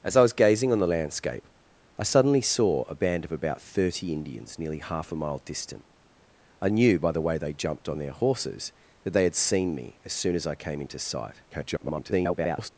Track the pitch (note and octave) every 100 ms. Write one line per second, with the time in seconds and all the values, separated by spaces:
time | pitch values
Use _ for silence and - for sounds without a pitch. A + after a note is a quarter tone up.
0 | G#2 B2+ A#2+ - G#2+ G#2+ B2+ A2 F2 E2+
1 | D2+ - C#2+ A#1 - _ _ _ _ -
2 | G#2 C#3 C3+ C#3 - - G#2 C#2+ - D2
3 | F#2 F2 D#2 D#2+ D#2 - - - F#2 -
4 | F2+ D2+ D2 A1+ A#1+ - D#2+ D#2 - E2
5 | D#2+ D#2+ D2+ C#2 - C#2+ - G1+ - _
6 | _ _ _ _ _ _ G2 G#2+ A#2+ F2
7 | E2 D#2+ D#2+ D#2+ D2+ D2+ D#2+ D2 - D2+
8 | C#2+ - B2+ B2 - - - _ _ _
9 | G2 G2 F#2 - - G2 F#2 C#2+ A#1 -
10 | - - F#2 F2 D#2 C#2+ - D2 C#2 C#2+
11 | - C2+ G#1 - _ D#2+ C#2+ - - D2+
12 | - F#2+ F2+ F2 D#2+ D2+ -